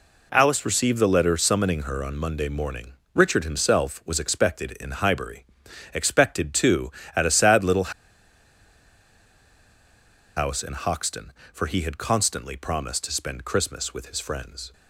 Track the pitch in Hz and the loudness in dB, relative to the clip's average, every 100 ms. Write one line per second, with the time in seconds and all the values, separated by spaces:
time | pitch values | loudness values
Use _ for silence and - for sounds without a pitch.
0 | _ _ _ 131 139 143 - - 123 117 | _ _ _ 4 4 4 -2 0 0 2
1 | 104 92 85 82 - 104 98 80 69 69 | 4 4 4 2 2 2 2 0 -4 -6
2 | 69 71 82 78 73 73 73 62 62 - | -6 -4 -4 -4 -4 -4 -6 -8 -14 -20
3 | _ - 185 - 78 71 - 101 69 - | _ 2 4 2 -2 -2 2 2 2 -6
4 | - 80 - - 104 - 76 - 67 67 | -6 -4 -4 0 0 0 -10 -10 -10 -2
5 | 101 71 58 55 _ _ - - - - | 0 0 -4 -14 _ _ -20 -20 -10 -4
6 | - - 135 - 76 - 135 78 64 - | 2 4 2 2 -2 2 4 4 0 -12
7 | - - 82 - 107 110 92 92 92 - | -4 0 2 4 6 6 4 2 0 -8
8 | _ _ _ _ _ _ _ _ _ _ | _ _ _ _ _ _ _ _ _ _
9 | _ _ _ _ _ _ _ _ _ _ | _ _ _ _ _ _ _ _ _ _
10 | _ _ _ - 71 69 - 69 - 78 | _ _ _ -2 -2 -2 -6 -4 -4 -2
11 | - 55 55 - - - 78 95 80 78 | -4 -8 -16 -20 -20 -6 -2 -2 -2 -6
12 | - 113 - 64 64 65 - 78 64 - | 0 2 2 -2 -8 -10 -4 -4 -2 -6
13 | - - 76 64 - 98 - - - 64 | -6 -6 -6 -10 -2 -2 -2 -6 -8 -10
14 | - - - 71 - - - _ | -10 -10 -6 -8 -8 -14 -14 _